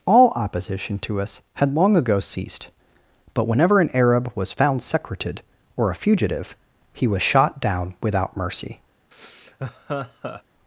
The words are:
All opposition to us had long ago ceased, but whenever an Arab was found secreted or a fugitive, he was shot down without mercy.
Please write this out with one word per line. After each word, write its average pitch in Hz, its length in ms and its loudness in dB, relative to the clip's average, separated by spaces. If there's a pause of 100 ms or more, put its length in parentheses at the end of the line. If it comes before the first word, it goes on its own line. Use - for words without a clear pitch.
All 233 280 6
opposition 101 640 -4
to 101 220 -4
us - 200 -6 (140)
had 139 200 0
long 196 200 4
ago 117 240 2
ceased, - 500 -6 (640)
but 110 140 0
whenever 165 320 4
an 175 140 2
Arab 123 400 2
was 95 180 -4
found 135 320 0
secreted - 600 -6 (340)
or 107 160 0
a 87 40 -4
fugitive, 107 600 0 (380)
he - 120 -2
was 101 160 0
shot - 380 2
down 90 420 -4
without 98 360 -2
mercy. - 420 -8 (1900)